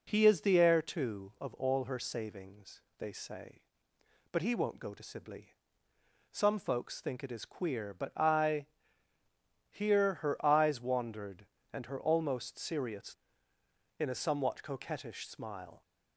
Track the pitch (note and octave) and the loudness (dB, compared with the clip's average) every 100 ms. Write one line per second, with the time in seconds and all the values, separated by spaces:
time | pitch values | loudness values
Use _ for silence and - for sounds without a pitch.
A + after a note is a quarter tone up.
0 | - G#3 G#3+ G3 G3+ F3 E3+ E3 - - | 0 6 6 6 4 6 8 6 2 -4
1 | B2 G2+ G2 - C#3 - C3 C3+ B2+ B2+ | -2 -4 -10 -10 -10 -4 -2 0 -2 -6
2 | - A#2+ A2 G2 F#2+ G#2 G#2 - _ _ | -4 -6 -6 -10 -16 -18 -20 -20 _ _
3 | G#2+ G2 - G2+ G2 - _ _ _ _ | -10 -8 -12 -12 -12 -18 _ _ _ _
4 | _ _ _ E3+ F#3 A#3 B2+ G2+ G#2 G#2 | _ _ _ -4 -2 0 -2 -4 -10 -10
5 | - A2+ - G#2 G#2 _ _ _ _ _ | -12 -12 -10 -14 -14 _ _ _ _ _
6 | _ _ _ - G#3 G#3 - B2 - - | _ _ _ 2 2 2 0 -2 -2 -8
7 | D3 B2+ C3+ A#2 - - F3 B2 G#2 F#2 | -6 -6 -8 -8 -10 -4 -2 -2 -4 -6
8 | C3+ - D#3+ D#3 D#3 D3+ C#3 _ _ _ | -6 0 2 4 2 0 -4 _ _ _
9 | _ _ _ _ _ _ _ - G#3 G3+ | _ _ _ _ _ _ _ -4 4 4
10 | G3 F#3 D3+ - D3+ D3+ D#3 C3 B2 B2+ | 4 2 -2 2 4 6 6 2 0 0
11 | A#2 G#2+ G2+ F2+ - _ _ B2 A#2+ C3 | -2 -6 -8 -10 -20 _ _ -10 -6 -4
12 | - E3 D#3 B2+ - - - D#3+ B2 G2+ | 2 2 2 -4 -6 -12 -6 -4 -4 -6
13 | - - _ _ _ _ _ _ _ _ | -10 -20 _ _ _ _ _ _ _ _
14 | C#3+ B2 - D3 C3 - - C3+ - D#3+ | -4 -2 -2 0 0 -2 -8 -8 -6 -6
15 | B2 - - - A2+ G2 F2+ - _ _ | -8 -12 -12 -10 -10 -8 -12 -16 _ _
16 | _ | _